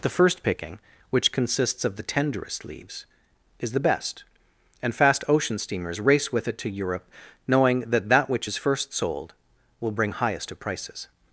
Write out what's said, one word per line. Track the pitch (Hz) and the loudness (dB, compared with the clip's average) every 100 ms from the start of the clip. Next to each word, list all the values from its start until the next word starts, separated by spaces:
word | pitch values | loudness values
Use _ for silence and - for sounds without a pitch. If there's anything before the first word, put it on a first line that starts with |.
The | 135 | -2
first | - 180 - | 4 4 4
picking, | 113 90 80 90 _ _ _ | -2 -2 -6 -14 _ _ _
which | 127 - | 0 2
consists | - 120 - 123 - | 0 0 2 0 0
of | 120 | -4
the | 98 | -4
tenderest | - 143 151 107 - - | -4 -2 -2 -4 -8 -10
leaves, | - 76 - - - _ _ _ _ _ | -10 -14 -12 -16 -16 _ _ _ _ _
is | 117 | -4
the | 131 | 0
best, | 147 110 - - - _ _ _ _ _ | 2 2 -2 -10 -20 _ _ _ _ _
and | 120 | -6
fast | - 139 135 - | 4 4 4 2
ocean | 151 - 107 | 2 2 -4
steamers | - 92 87 87 | -4 -4 -4 0
race | 110 143 - | 4 4 2
with | 117 117 | -2 -2
it | 110 | -6
to | 113 | -6
Europe, | 98 92 92 _ - - _ - | -4 -4 -4 _ -20 -20 _ 2
knowing | 131 131 127 | 4 4 2
that | 117 117 104 | 2 0 4
that | 131 135 | 4 4
which | 123 - | -2 -2
is | - | -2
first | 143 139 - | 0 0 -4
sold | - 92 71 80 _ _ _ _ _ | -2 -2 -2 -8 _ _ _ _ _
will | 117 | -4
bring | 107 104 | 0 -2
highest | - 120 87 - | 0 -2 -2 -8
of | - | -8
prices. | 107 92 - - - _ _ | -6 -6 -10 -14 -16 _ _